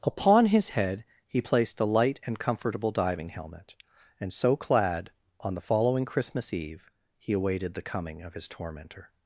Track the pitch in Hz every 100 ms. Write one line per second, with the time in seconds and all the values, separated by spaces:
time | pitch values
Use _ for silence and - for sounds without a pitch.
0 | - - 196 214 226 214 190 - 95 98
1 | - _ _ 127 - 123 113 - 107 110
2 | 123 135 - 110 - 113 120 104 110 107
3 | 92 92 82 - 80 82 - - _ _
4 | _ _ 95 - 127 143 - 123 98 85
5 | 92 _ _ _ 101 90 - 110 120 131
6 | 127 - - 127 - 92 78 82 _ _
7 | _ _ - 101 95 95 90 90 - 95
8 | 82 80 85 82 - - 85 78 76 -
9 | - _